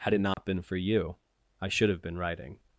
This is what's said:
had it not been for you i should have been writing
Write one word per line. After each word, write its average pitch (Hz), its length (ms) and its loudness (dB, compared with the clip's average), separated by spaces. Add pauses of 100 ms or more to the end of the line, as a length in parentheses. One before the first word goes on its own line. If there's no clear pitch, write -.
had 107 140 4
it 101 80 4
not 98 240 0
been 95 160 -2
for 92 160 -6
you 92 400 0 (420)
i 95 80 -4
should 104 220 2
have 90 120 0
been 87 160 -6
writing 85 420 -6 (180)